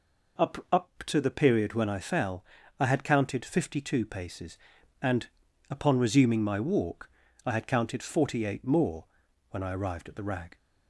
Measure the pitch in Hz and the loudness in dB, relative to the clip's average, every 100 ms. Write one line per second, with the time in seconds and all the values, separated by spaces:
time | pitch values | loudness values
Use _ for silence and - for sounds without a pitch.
0 | _ _ _ - 165 - - 185 - _ | _ _ _ -2 -2 -2 0 0 0 _
1 | - 156 127 - 143 113 104 113 107 98 | -2 0 0 4 4 6 2 -2 -2 -4
2 | - 175 101 90 _ - - _ 131 135 | -2 -2 -2 -6 _ -20 -20 _ 0 0
3 | - 143 139 127 - 185 - 151 - 135 | 4 2 2 -4 -2 -4 -2 -8 -2 -2
4 | 104 98 87 - 85 - - _ _ _ | -2 -6 -12 -12 -14 -16 -20 _ _ _
5 | 135 123 - _ _ _ _ 139 147 127 | 0 0 -2 _ _ _ _ 0 2 4
6 | 120 127 123 113 104 101 135 208 85 - | 4 6 4 4 0 -2 -2 -2 -2 -10
7 | - _ _ _ - 110 - 123 117 113 | -20 _ _ _ -4 -4 0 0 0 -6
8 | - 170 135 123 107 98 127 160 117 80 | -4 0 0 0 -4 -6 0 2 2 -4
9 | - _ _ _ _ 104 95 92 98 85 | -16 _ _ _ _ -8 -6 -4 -4 -6
10 | - 82 104 92 85 - _ _ | -10 -10 -6 -8 -10 -20 _ _